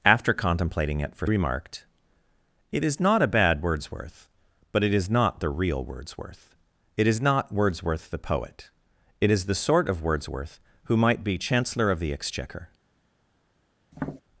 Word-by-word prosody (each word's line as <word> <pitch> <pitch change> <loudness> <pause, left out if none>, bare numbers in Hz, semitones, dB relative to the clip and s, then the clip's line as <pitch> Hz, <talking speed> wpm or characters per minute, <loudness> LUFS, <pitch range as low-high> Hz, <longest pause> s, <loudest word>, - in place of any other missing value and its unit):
After 110 +3 +7
contemplating 85 -4 -1
it 70 - -5
for - - -6
remarked, 90 -12 -2 0.9
'It 145 - -1
is 150 -2 0
not 210 +5 +5
a - - +5
bad 85 -9 +4
Wordsworth, 80 -4 -6 0.4
but 105 -1 +2
it 105 -1 +2
is 100 -1 +1
not 120 0 +2
the 80 - -1
real 80 -4 -2
Wordsworth; - - -14 0.4
it 110 +1 +3
is 110 0 +3
not 135 0 +2
Wordsworth 90 -5 -1
the - - -6
poet, - - -6 0.5
it 105 - +4
is 95 -4 +2
the 100 - -1
sort 165 - +3
of 85 -4 -3
Wordsworth 75 -2 -4 0.2
who 115 - +1
might 115 0 +3
be 100 -4 -1
Chancellor 120 -1 +1
of 90 -3 0
the 75 -4 -3
Exchequer.' - - -7
100 Hz, 155 wpm, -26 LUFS, 80-115 Hz, 0.9 s, After